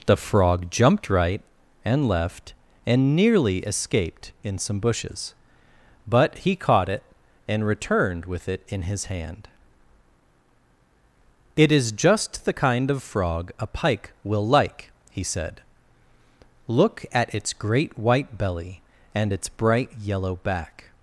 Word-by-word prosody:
The -, -, +7 dB
frog 90 Hz, -3 st, +2 dB
jumped 170 Hz, -, +4 dB
right 90 Hz, +1 st, +1 dB, 0.4 s
and 130 Hz, +6 st, +2 dB
left, 85 Hz, -4 st, -3 dB, 0.3 s
and 130 Hz, +4 st, +4 dB
nearly 190 Hz, -, +4 dB
escaped 105 Hz, 0 st, -2 dB
in 100 Hz, -2 st, -5 dB
some 100 Hz, +2 st, -3 dB
bushes, 115 Hz, +1 st, -3 dB, 0.7 s
but 120 Hz, +3 st, +4 dB
he 190 Hz, +2 st, +1 dB
caught -, -, +3 dB
it -, -, -4 dB, 0.4 s
and 105 Hz, 0 st, -1 dB
returned 90 Hz, -4 st, 0 dB
with 90 Hz, 0 st, -8 dB
it 95 Hz, 0 st, -5 dB
in 100 Hz, -2 st, -6 dB
his 100 Hz, +2 st, -4 dB
hand.' 90 Hz, +1 st, -10 dB, 2.1 s
It 155 Hz, 0 st, +7 dB
is 135 Hz, -7 st, +4 dB
just 200 Hz, -, +2 dB
the 200 Hz, -, +1 dB
kind 130 Hz, -3 st, +1 dB
of 135 Hz, -4 st, -1 dB
frog 85 Hz, -4 st, -3 dB
a -, -, -4 dB
pike -, -, -2 dB
will 105 Hz, +1 st, -1 dB
like," 135 Hz, -6 st, +3 dB, 0.2 s
he -, -, -7 dB
said.'' -, -, -5 dB, 1.1 s
Look -, -, +2 dB
at -, -, +1 dB
its -, -, -2 dB
great 120 Hz, +9 st, -1 dB
white 120 Hz, 0 st, +1 dB
belly 90 Hz, -2 st, -6 dB, 0.3 s
and 105 Hz, -1 st, 0 dB
its 95 Hz, -, -4 dB
bright 115 Hz, +3 st, +1 dB
yellow 95 Hz, -3 st, -4 dB
back." 90 Hz, -3 st, -6 dB
105 Hz, 135 wpm, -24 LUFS, 95-125 Hz, 2.1 s, The